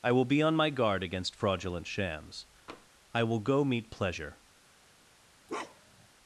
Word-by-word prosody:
I 125 - +4
will 130 +1 +5
be 140 +4 +4
on 160 +1 +4
my 155 -1 +4
guard 110 -8 +2
against 90 0 -3
fraudulent 90 -4 -2
shams; 90 -7 -5 0.6
I 115 0 +3
will 115 0 0
go 135 +6 +3
meet 120 -5 -1
pleasure. 90 -5 -5
110 Hz, 135 wpm, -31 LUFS, 95-130 Hz, 0.6 s, will